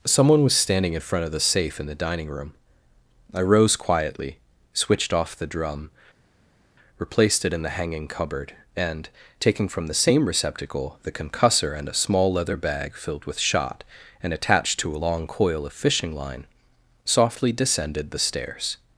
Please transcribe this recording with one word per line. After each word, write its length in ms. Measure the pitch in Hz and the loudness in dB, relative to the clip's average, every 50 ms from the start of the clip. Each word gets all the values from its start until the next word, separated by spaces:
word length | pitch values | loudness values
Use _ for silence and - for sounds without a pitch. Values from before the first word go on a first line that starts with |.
| _ | _
Someone 360 | - - - 135 143 156 151 | 2 4 6 8 8 8 8
was 140 | 143 123 - | 6 6 4
standing 380 | - - - 98 95 95 87 82 | 2 2 2 2 2 2 0 -2
in 80 | 80 | -4
front 240 | - - 98 87 85 | -4 -2 -2 -2 -2
of 60 | 78 | -2
the 80 | 78 76 | -2 0
safe 400 | - - - 98 85 78 - - | 0 2 2 2 0 -2 -4 -6
in 60 | 76 | -8
the 80 | 73 76 | -8 -6
dining 340 | 73 87 82 85 82 78 | -4 -4 -4 -4 -4 -6
room. 260 | 76 71 71 73 78 - _ _ _ _ _ _ _ _ _ _ _ _ _ _ - - | -8 -8 -8 -10 -10 -14 _ _ _ _ _ _ _ _ _ _ _ _ _ _ -8 -2
I 60 | 90 | 0
rose 340 | 92 92 104 107 110 104 - | 4 6 6 6 6 4 2
quietly, 640 | - - - 87 80 78 71 67 - - 69 69 _ _ _ _ _ _ _ _ | 0 0 0 0 0 0 -4 -6 -8 -10 -10 -10 _ _ _ _ _ _ _ _
switched 400 | - - - 104 - - - - | -6 0 0 0 0 0 -2 0
off 220 | 85 82 - - | -2 -2 -2 -6
the 100 | - 85 | -10 -10
drum, 460 | 71 - 82 80 78 73 71 76 73 _ _ _ - _ _ _ _ _ _ _ _ _ _ _ _ _ _ _ _ _ _ | -8 -6 -6 -4 -4 -6 -8 -12 -14 _ _ _ -20 _ _ _ _ _ _ _ _ _ _ _ _ _ _ _ _ _ _
replaced 460 | 107 - - - 110 104 - - - | -10 -2 2 4 4 4 4 0 0
it 80 | 92 | -2
in 100 | 90 82 | -2 -2
the 140 | 80 78 80 | -4 -6 -4
hanging 320 | 87 87 85 80 78 78 76 | -4 -4 -4 -4 -8 -8 -8
cupboard, 440 | - - 82 76 71 69 69 - - - _ _ _ | -6 -6 -6 -4 -4 -8 -8 -10 -16 -20 _ _ _
and, 320 | - 90 82 80 78 76 - _ - - - _ _ | -4 -2 -2 -2 -6 -10 -14 _ -20 -20 -20 _ _
taking 300 | - 117 101 - 104 92 | 2 2 2 2 -2 -2
from 180 | - 95 82 | -2 -6 -4
the 80 | 78 78 | -2 -2
same 320 | - - - 123 151 147 | 2 4 4 4 4 4
receptacle 720 | 90 80 - - 76 - - 71 - - 71 65 67 - _ - | 2 0 0 -2 -2 -6 -6 -12 -6 -6 -6 -6 -6 -10 _ -10
the 80 | 78 | -10
concussor 600 | - - 80 73 - - - 117 - - - 73 | -8 -8 -10 -8 0 4 4 4 6 4 0 -2
and 160 | 69 76 73 - | -6 -6 -8 -4
a 60 | - | -2
small 380 | - - - 101 92 95 95 | -2 0 2 4 4 4 4
leather 240 | 92 90 85 82 82 | 2 0 0 -2 -4
bag 400 | 76 82 78 71 69 71 - - | -4 -2 -4 -4 -4 -6 -8 -10
filled 300 | - - 82 76 71 - | -10 -8 -8 -8 -6 -8
with 120 | 71 71 - | -8 -6 -4
shot 460 | - - - 85 67 65 - - - _ - - - - - _ | -2 0 0 0 0 -2 -8 -12 -18 _ -20 -20 -20 -20 -16 _
and 120 | - 90 | -6 -6
attached 480 | 80 - - - 104 87 - - - - | -4 -4 2 4 4 4 4 0 -4 -4
to 140 | - 87 76 | -4 -4 -4
a 100 | 76 | -2
long 260 | 82 85 85 82 80 | -2 -2 -2 -2 -4
coil 380 | 80 - - 107 90 80 78 71 | -8 0 2 2 2 2 -2 -6
of 80 | 71 - | -8 -10
fishing 420 | - - 143 - - - 82 78 | -2 0 0 0 0 -4 -4 -8
line, 300 | 71 69 69 64 60 69 _ _ _ _ _ _ _ _ _ _ _ _ | -8 -8 -8 -10 -12 -14 _ _ _ _ _ _ _ _ _ _ _ _
softly 480 | - - 131 117 117 - - - 123 | 0 4 4 4 4 2 0 0 0
descended 600 | 117 120 131 - - - 76 76 76 76 73 73 | 0 0 0 0 0 -2 -2 -4 -4 -6 -8 -6
the 80 | - - | -4 -4
stairs. 580 | - - - 69 62 - - - - - - _ _ _ _ | -4 -2 -2 -6 -8 -8 -10 -8 -8 -8 -8 _ _ _ _